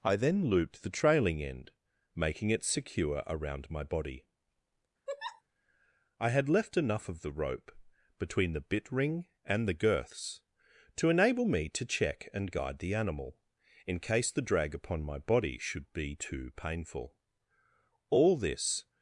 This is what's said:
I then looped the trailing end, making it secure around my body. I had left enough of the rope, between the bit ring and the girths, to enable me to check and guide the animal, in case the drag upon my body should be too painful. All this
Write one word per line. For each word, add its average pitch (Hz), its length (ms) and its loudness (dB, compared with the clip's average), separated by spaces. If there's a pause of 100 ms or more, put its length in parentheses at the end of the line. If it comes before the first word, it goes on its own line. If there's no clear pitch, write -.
I 101 120 4
then 160 300 2
looped 92 360 2
the - 80 -6
trailing 98 540 4
end, 65 280 -10 (440)
making 82 340 0
it 107 140 2
secure 76 640 -2
around 73 420 -4
my 76 140 -4
body. 73 420 -4 (1900)
I 117 120 -2
had 139 180 2
left 196 280 2
enough 110 320 0
of 82 140 -8
the 76 100 -6
rope, 71 400 -4 (460)
between 90 340 0
the 78 80 -2
bit - 320 -4
ring 151 340 0 (180)
and 107 240 0
the 92 60 0
girths, - 680 0 (540)
to 165 120 2
enable 233 380 4
me 85 240 2
to - 160 -6
check - 480 -2
and 98 180 -4
guide 69 280 -4
the 90 140 -2
animal, 78 440 -4 (480)
in 87 140 -2
case 117 320 0
the 143 100 -2
drag 80 320 0
upon 78 300 -4
my 73 140 -6
body 78 400 0
should - 360 -10
be 73 220 -4
too 64 420 -8
painful. 80 580 -6 (960)
All 170 260 6
this - 480 -2 (180)